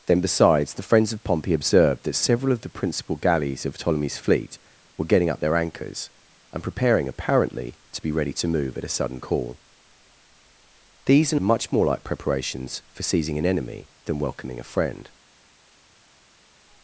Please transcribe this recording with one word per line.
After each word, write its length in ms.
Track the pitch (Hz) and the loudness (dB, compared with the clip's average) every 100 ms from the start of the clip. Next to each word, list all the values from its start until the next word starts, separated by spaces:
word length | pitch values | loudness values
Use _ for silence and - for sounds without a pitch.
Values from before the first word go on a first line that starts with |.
| - | 4
Then, 140 | 90 | 2
besides, 520 | 90 - 104 76 73 | 2 4 6 6 0
the 100 | - | -6
friends 300 | - 113 110 | 2 2 2
of 100 | 110 | -4
Pompey 300 | - 82 85 | -2 -2 0
observed 500 | 78 - 95 78 65 | -2 4 4 4 2
that 120 | - | -4
several 360 | 71 - 120 135 | -2 0 0 0
of 100 | 120 | -2
the 80 | - | -4
principal 460 | - 92 - - 73 | -6 -4 -4 -6 0
galleys 480 | 90 82 71 67 | 2 2 0 -4
of 120 | 67 - | -6 -2
Ptolemy's 400 | - 76 73 - | 0 0 -2 -2
fleet 400 | - 76 55 - _ _ _ - | 2 2 0 -16 _ _ _ -8
were 80 | |
getting 240 | 82 101 87 | 2 4 4
up 100 | 73 | 0
their 160 | 76 | 0
anchors, 540 | 82 85 - 50 50 - _ _ _ _ | 0 0 -6 -10 -10 -14 _ _ _ _
and 120 | - | -8
preparing 440 | 90 - 123 104 67 | -8 0 2 2 0
apparently 680 | - - 135 90 55 60 - _ | -4 0 2 2 -2 -8 -12 _
to 100 | - | -8
be 100 | 80 | -2
ready 220 | 76 71 | -2 -2
to 140 | - 85 | -2 0
move 300 | 80 67 60 | 0 -2 -6
at 60 | |
a 140 | - - | -6 -4
sudden 240 | 62 64 | -4 -4
call 380 | - 78 60 64 _ _ _ _ _ _ _ _ _ _ _ _ _ _ | -2 -2 -2 -10 _ _ _ _ _ _ _ _ _ _ _ _ _ _
These 280 | - 139 151 | 4 4 4
and 80 | 151 | 0
much 320 | 95 113 - | 2 0 2
more 140 | 120 80 | 2 2
like 180 | 67 | 0
preparations 760 | - - - 69 - 67 64 - _ | -4 -4 -2 -2 -2 -8 -8 -10 _
for 100 | - | -10
seizing 360 | - 87 78 76 | -2 0 0 0
an 80 | 85 | 0
enemy 420 | 90 60 50 - _ - | 0 -4 -12 -16 _ -6
than 120 | 76 | -2
welcoming 400 | 69 - 64 62 | -4 -6 -10 -10
a 60 | |
friend. 460 | 58 - 78 50 52 _ _ _ _ _ _ _ _ _ _ _ _ _ _ _ _ - | -4 -2 -2 -4 -16 _ _ _ _ _ _ _ _ _ _ _ _ _ _ _ _ -20